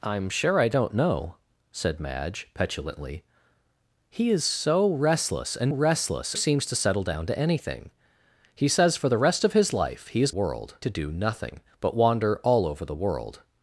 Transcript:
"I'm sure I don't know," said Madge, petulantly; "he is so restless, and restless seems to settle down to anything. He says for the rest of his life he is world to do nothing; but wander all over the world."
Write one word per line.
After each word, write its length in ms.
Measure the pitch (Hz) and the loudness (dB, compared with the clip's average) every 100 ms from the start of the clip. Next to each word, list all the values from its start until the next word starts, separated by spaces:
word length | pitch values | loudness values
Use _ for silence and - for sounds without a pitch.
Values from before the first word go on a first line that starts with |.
"I'm 260 | 107 104 95 | -2 -4 -2
sure 300 | - 170 190 | 0 2 4
I 80 | 117 | 4
don't 280 | 139 117 | 2 2
know," 400 | 104 170 80 82 - _ _ _ | 2 0 0 -4 -12 _ _ _
said 280 | - 87 78 | -4 -4 -2
Madge, 500 | 71 65 76 - - | -6 -6 -6 -8 -14
petulantly; 680 | - - - 73 - 71 71 _ _ _ _ _ _ _ _ _ | -4 -2 -2 -8 -10 -10 -12 _ _ _ _ _ _ _ _ _
"he 220 | - 233 | -2 2
is 120 | 196 | 2
so 460 | - - 147 170 202 | 0 -2 0 2 2
restless, 680 | 147 151 160 - 80 - | 2 2 2 0 -4 -4
and 140 | - 127 | -2 -2
restless 680 | 131 156 156 - 71 - | 2 2 2 0 -4 -4
seems 300 | - - 143 - | -2 0 0 0
to 100 | 120 | 0
settle 260 | 101 95 | 0 0
down 240 | 92 80 80 | -2 -4 -4
to 120 | - | -2
anything. 520 | 156 165 - 62 - _ _ _ _ _ _ | 0 -2 -4 -10 -12 _ _ _ _ _ _
He 140 | - 143 | -2 0
says 280 | - 175 - | 4 4 4
for 120 | 135 | 0
the 100 | 117 | 4
rest 260 | 147 - | 2 2
of 100 | 208 | 2
his 180 | 220 202 | 4 2
life 360 | 104 71 64 - | 0 -2 -4 -6
he 140 | 113 | 0
is 80 | 131 | 0
world 460 | 92 92 57 53 - | 2 -2 -2 -8 -6
to 100 | 123 | -6
do 220 | 101 73 | -4 -4
nothing; 480 | 85 107 113 - - _ _ | -2 -2 -2 -8 -10 _ _
but 160 | - 113 | -2 4
wander 420 | 113 117 107 104 | 4 4 0 2
all 260 | 120 120 82 | 2 2 2
over 180 | 76 | -4
the 100 | - | -6
world." 460 | 73 98 71 55 - _ _ | -4 -2 -2 -6 -14 _ _